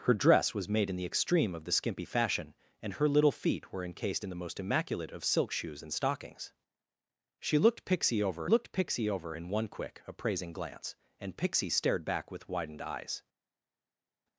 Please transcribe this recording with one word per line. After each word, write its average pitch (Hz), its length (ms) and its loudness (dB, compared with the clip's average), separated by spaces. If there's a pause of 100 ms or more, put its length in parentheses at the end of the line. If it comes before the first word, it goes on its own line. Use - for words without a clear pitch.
Her 123 120 6
dress 127 400 6
was 95 120 0
made 104 220 2
in 92 60 -2
the 90 100 -2
extreme 110 480 2
of 82 120 -6
the - 60 -2
skimpy 92 340 0
fashion, 101 500 -2 (260)
and 101 120 -4
her 147 140 2
little 147 240 6
feet - 400 -2
were 92 140 -4
encased 92 400 -2
in 95 60 -4
the 87 120 -4
most 87 160 -6
immaculate 98 540 -2
of 85 140 -8
silk 135 260 0
shoes 78 300 -6
and 80 100 -10
stockings. - 640 -4 (880)
She - 160 2
looked 214 280 4
Pixie 107 380 2
over 80 260 -2
looked 233 280 2
Pixie 117 380 0
over 82 260 -2
in 85 140 -8
one 107 180 0
quick, - 400 -8
appraising 90 460 -4
glance, 80 420 -8 (240)
and 98 180 -8
Pixie 123 340 -2
stared 95 340 0
back 85 260 -2
with - 180 -10
widened 78 340 -4
eyes. 71 400 -8 (1160)